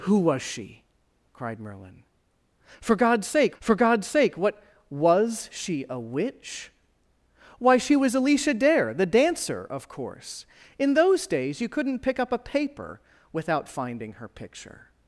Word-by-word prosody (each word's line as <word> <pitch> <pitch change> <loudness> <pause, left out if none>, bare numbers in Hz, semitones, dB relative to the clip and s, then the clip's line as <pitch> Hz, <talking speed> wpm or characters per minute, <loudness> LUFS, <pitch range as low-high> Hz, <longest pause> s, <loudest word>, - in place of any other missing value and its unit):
"Who 205 +2 +3
was 160 -8 +1
she?" - - -10 0.5
cried 115 -2 -10
Merlin. 95 -3 -18 0.8
"For 230 - +2
God's 235 -4 +2
sake 300 -2 +2
for 225 - +2
God's 230 -4 +3
sake 295 - +2
what 210 +3 -1 0.3
was 200 +10 +1
she 155 -9 -6
a 125 - -8
witch?" 130 - -8 0.9
"Why, 255 0 +6
she 290 +4 +3
was 265 -2 +2
Alicia 280 +2 +2
Dare, 290 +6 +3
the 190 +1 0
dancer, 315 - +1
of - - -11
course. - - -12 0.3
In 275 +1 +1
those 360 +2 +4
days 135 - -4
you 235 - -3
couldn't 275 -2 -3
pick 260 +2 -3
up 250 0 -2
a 245 - -1
paper 280 +3 -6 0.3
without 160 -2 -3
finding 120 -4 -9
her - - -17
picture." - - -19
230 Hz, 150 wpm, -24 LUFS, -, 0.9 s, Why